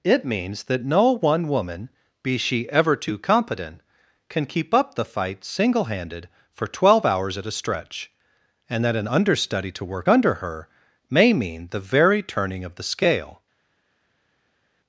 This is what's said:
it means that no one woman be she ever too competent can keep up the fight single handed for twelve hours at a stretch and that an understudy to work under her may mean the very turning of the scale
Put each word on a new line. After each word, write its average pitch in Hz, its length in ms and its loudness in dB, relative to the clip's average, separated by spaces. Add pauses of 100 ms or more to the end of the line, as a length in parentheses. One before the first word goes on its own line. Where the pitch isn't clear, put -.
it 214 220 4
means 101 380 -4
that 127 220 -2
no 214 320 4
one 165 300 2
woman 87 420 -4 (340)
be 131 140 0
she 117 320 -2
ever 151 260 2
too - 220 -8
competent 110 640 -2 (480)
can 151 160 -2
keep 156 280 -4
up 269 220 2
the 113 100 -2
fight 95 380 -6
single 233 420 0
handed 87 420 -8 (240)
for - 160 -6
twelve 202 380 4
hours 95 320 0
at 98 80 -8
a 110 60 -6
stretch - 600 -8 (580)
and 117 140 -2
that 117 120 2
an 107 120 -2
understudy 117 680 0
to - 120 -10
work 90 240 -4
under 220 280 4
her 80 340 -8 (400)
may 202 240 6
mean 87 380 -2
the 104 100 -4
very 160 400 4
turning 92 440 -4
of 87 100 -10
the 101 80 -12
scale 90 580 -2 (1500)